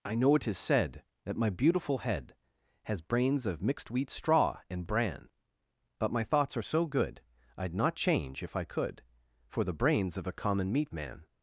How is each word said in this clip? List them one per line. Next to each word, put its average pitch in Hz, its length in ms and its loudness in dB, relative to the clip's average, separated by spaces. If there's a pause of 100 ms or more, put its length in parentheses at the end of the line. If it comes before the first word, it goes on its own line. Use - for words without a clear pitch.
"I 104 120 -4
know 131 200 6
it 143 120 0
is 101 100 -2
said 80 460 0 (220)
That 98 120 -4
my 110 120 2
beautiful 139 500 2
head 85 360 -4 (480)
Has 98 180 -4
brains 127 440 2
of 85 160 -2
mixed 113 300 -2
wheat 127 180 -2
straw 143 600 2
and 90 180 -4
bran, 104 420 -2 (720)
But 110 120 0
my 113 120 0
thoughts 143 340 0
are 113 40 -2
so 165 260 0
good 107 340 -2 (360)
I'd 92 180 -4
not 117 220 2
change, 76 460 0
if 90 140 -8
I 90 80 -2
could, - 380 -4 (440)
For - 180 -2
the 87 100 0
brains 101 420 2
of 90 100 -6
a 90 60 -4
common 98 400 0
meat 143 220 -2
man. 73 320 -10 (180)